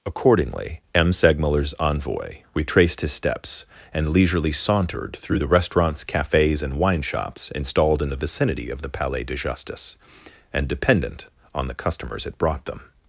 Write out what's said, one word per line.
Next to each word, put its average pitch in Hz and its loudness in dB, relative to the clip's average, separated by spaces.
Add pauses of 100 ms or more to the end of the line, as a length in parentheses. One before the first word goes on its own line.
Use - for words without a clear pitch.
Accordingly, 85 0 (140)
M. 85 4
Segmuller's 73 4
envoy 69 -4 (180)
retraced 87 4
his 78 -2
steps, - -2 (280)
and 78 -2
leisurely 82 4
sauntered - 0
through - -4
the 87 0
restaurants, 85 2
cafes, 78 2
and 69 -4
wine 87 2
shops - -4
installed 78 2
in 71 -2
the 69 -4
vicinity 65 -2
of 64 -8
the 69 -8
Palais 67 -6
de 65 -6
Justice, - -6 (560)
and 71 -2
dependent 71 -2 (260)
on 65 -4
the 64 -8
customers - -6
it - -12
brought 78 -2
them. - -12 (180)